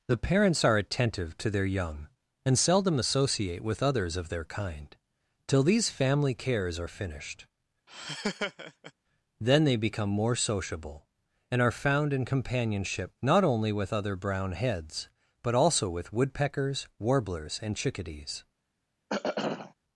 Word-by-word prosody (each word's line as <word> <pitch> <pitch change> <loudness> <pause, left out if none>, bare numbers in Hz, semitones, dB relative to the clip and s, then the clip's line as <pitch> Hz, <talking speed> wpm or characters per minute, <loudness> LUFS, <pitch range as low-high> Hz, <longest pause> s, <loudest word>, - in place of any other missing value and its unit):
The 125 -1 +2
parents 180 - +4
are 110 - +6
attentive 100 - -1
to - - -2
their 100 -2 0
young 85 -6 -4 0.4
and 130 -1 +4
seldom 185 -2 +5
associate 110 -8 +1
with 110 +3 -3
others 110 - +1
of 90 -3 -6
their 85 -1 -5
kind 80 -6 -9 0.5
till 135 0 +5
these 205 +6 +4
family 140 0 +2
cares 100 -10 -2
are 85 - -6
finished. 80 -4 -10 2.0
Then 135 +7 +6
they 135 -5 +4
become 105 -2 -2
more 110 +4 +1
sociable 80 -10 -3 0.4
and 125 0 +1
are 120 -1 +5
found 145 +5 +1
in 130 -2 0
companionship 110 -7 -2
not 185 +11 +5
only 110 -10 +2
with 105 -1 -3
other 105 -2 -2
Brown 95 0 -3
heads 90 -6 -4 0.3
but 120 - -1
also 140 - +5
with 85 +3 -8
woodpeckers, 135 +3 -1
warblers 100 - -1
and 105 -2 -5
chickadees. 80 - -6
110 Hz, 130 wpm, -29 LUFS, 95-135 Hz, 2.0 s, are